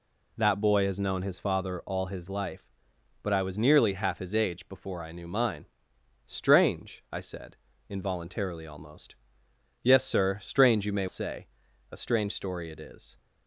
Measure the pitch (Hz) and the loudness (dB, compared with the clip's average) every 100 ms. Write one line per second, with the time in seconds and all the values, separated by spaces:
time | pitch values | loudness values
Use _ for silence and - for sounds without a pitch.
0 | _ _ _ - 107 101 104 101 98 95 | _ _ _ 0 2 4 4 4 2 2
1 | 98 95 95 - 101 95 92 92 - 95 | 0 0 -2 -4 -2 0 -2 -6 -4 -4
2 | 92 95 87 98 92 - _ _ _ _ | -2 -6 -6 -4 -4 -8 _ _ _ _
3 | _ _ 104 98 95 98 123 151 110 92 | _ _ 0 0 0 0 4 6 4 2
4 | 98 87 90 107 104 87 - 98 98 87 | -2 -2 -2 0 0 -4 -12 -12 -8 -8
5 | 82 85 87 98 117 76 67 _ _ _ | -8 -10 -6 -2 -2 -4 -14 _ _ _
6 | _ _ _ - - 151 160 90 110 - | _ _ _ -4 6 6 6 0 -10 -20
7 | _ 90 - - 64 - _ _ _ 101 | _ -8 -8 -12 -12 -20 _ _ _ -4
8 | 95 90 85 - 98 85 80 76 78 76 | -2 -4 -4 -4 -4 -4 -8 -12 -14 -16
9 | - - _ _ _ _ _ _ 123 131 | -18 -20 _ _ _ _ _ _ 4 4
10 | - 107 95 98 - - 131 110 101 101 | 4 2 2 0 -2 4 6 6 0 -2
11 | 95 - 95 62 - _ _ _ _ - | -4 -4 -6 -6 -12 _ _ _ _ -12
12 | - 117 104 - 98 90 82 78 73 60 | -2 0 0 -4 -6 -6 -6 -10 -12 -14
13 | - - _ _ | -18 -20 _ _